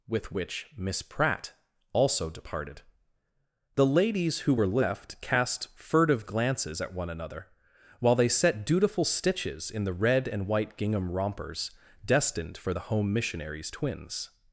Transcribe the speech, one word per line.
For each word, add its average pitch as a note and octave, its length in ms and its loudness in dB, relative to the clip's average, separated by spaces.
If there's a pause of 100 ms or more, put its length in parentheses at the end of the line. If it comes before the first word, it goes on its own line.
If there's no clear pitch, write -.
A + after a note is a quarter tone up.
With A2 240 -2
which F#2 440 -6
Miss F#2 280 -2
Pratt - 500 -2 (400)
also A2 380 4
departed. D2 500 -8 (920)
The C3+ 100 8
ladies F3 540 2
who C#3 160 2
were A2+ 140 4
left G2+ 560 0
cast - 540 -2
furtive D#3 480 2
glances A2 560 -2
at - 140 -6
one F2 160 -4
another, D#2+ 380 -8 (520)
while A#2+ 160 4
they A#2+ 120 4
set A#2 380 2
dutiful F3+ 380 2
stitches - 680 -2
in G#2+ 120 -2
the G2 80 0
red A#2+ 360 2
and G2+ 180 -2
white G#2+ 300 0
gingham G#2 340 0
rompers F2+ 600 -4 (320)
destined F#2+ 520 0
for - 180 -4
the F2 160 -6
home G#2 260 0
missionary's D#2 560 -4
twins. - 640 -6 (220)